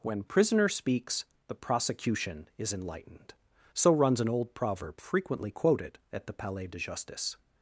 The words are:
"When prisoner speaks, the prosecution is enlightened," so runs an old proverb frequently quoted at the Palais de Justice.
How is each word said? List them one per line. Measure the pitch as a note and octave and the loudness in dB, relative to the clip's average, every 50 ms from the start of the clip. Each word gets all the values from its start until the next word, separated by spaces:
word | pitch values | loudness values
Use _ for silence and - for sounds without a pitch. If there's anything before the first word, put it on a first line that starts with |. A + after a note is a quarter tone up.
"When | - A2+ G#2+ G2+ G2 | -4 -4 -4 -4 -6
prisoner | _ - F#3 G#3+ - A3+ G#3+ G#3 | _ 4 4 6 6 6 4 2
speaks, | G2 - - _ C3 B2+ A#2+ - - - - - _ _ _ _ | 2 0 -2 _ 0 0 0 0 -4 -4 -4 -4 _ _ _ _
the | - - | -12 -12
prosecution | _ - - B2 A#2+ - - A#2 - - A#2+ A2 - - G2 D#2+ D2+ D#2+ _ _ | _ -2 -2 0 2 2 0 0 0 0 0 0 0 -2 -6 -8 -10 -14 _ _
is | - A2 G#2+ G#2 | -6 -4 -4 -4
enlightened," | F#2+ F#2 F2 D#2+ - - - A#2 - - - - _ _ _ _ _ _ _ _ | -4 -6 -8 -8 -10 -14 -16 -20 -20 -20 -20 -20 _ _ _ _ _ _ _ _
so | - - F3 | 4 6 6
runs | E3 D3+ C#3 C3 B2+ A2+ | 8 8 6 6 6 4
an | A#2+ A2+ | 2 0
old | A#2 A#2+ A#2+ - _ | 0 0 -2 -4 _
proverb | - B2 G#2+ G2 - - D#2+ D#2 - | -2 -2 -2 -2 -4 -6 -12 -12 -14
frequently | - - - F#3 F#3 - C3+ B2+ B2 G#2 | -6 -2 -2 -2 0 -2 -6 -4 -4 -8
quoted | - - - E3 D3 A#2+ - - - - _ _ | -6 2 4 4 4 2 0 -10 -14 -18 _ _
at | - G#2 - | -10 -10 -8
the | - G#2 | -10 -10
Palais | - - G2+ F#2+ G2 F#2 | -8 -8 -6 -6 -6 -8
de | F2+ F#2 | -8 -8
Justice. | F2 - - F2 - - - - - - - - _ _ _ _ _ | -8 -8 -8 -8 -10 -10 -10 -10 -8 -8 -8 -8 _ _ _ _ _